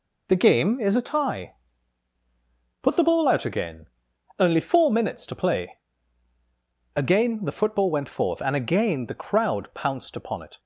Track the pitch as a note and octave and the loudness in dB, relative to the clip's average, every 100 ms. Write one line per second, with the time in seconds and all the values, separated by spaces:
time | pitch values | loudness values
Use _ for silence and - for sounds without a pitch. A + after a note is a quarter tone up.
0 | _ _ _ F#3+ A3+ B2 D#3+ B3+ G3+ A3 | _ _ _ 4 6 4 2 0 0 0
1 | B3 D4+ C4+ G#2 F2+ _ _ _ _ _ | 0 -2 -2 -4 -10 _ _ _ _ _
2 | _ _ _ _ _ _ _ _ - - | _ _ _ _ _ _ _ _ 0 2
3 | D#4+ E4 D4+ D#3+ A#2+ G2+ E2+ D#2+ D#2+ _ | 2 4 2 2 0 -4 -6 -8 -20 _
4 | _ _ _ - F3+ E3 - E4+ D#4 A3 | _ _ _ 0 2 2 2 2 4 2
5 | G3+ - - - F#3 G#2 F2 - _ _ | -2 -6 -10 -4 -2 -2 -6 -14 _ _
6 | _ _ _ _ _ _ _ _ _ D3 | _ _ _ _ _ _ _ _ _ -6
7 | C3+ G3 A#3+ A3 E3+ - G#3+ G#3 F#3+ D#3 | 0 2 2 -2 -6 -2 -2 0 0 -2
8 | D3 - G2+ E2+ C3+ C#3 A#2+ F3+ A3+ C#3+ | -4 -2 -2 0 -2 -2 0 0 0 -2
9 | A#2+ - - G#3 A3 G#2+ G2 - C#3+ C3+ | -6 -10 -2 0 0 -4 -6 -6 -4 -4
10 | - - - F#2 D#2 - | -8 -10 -8 -8 -8 -18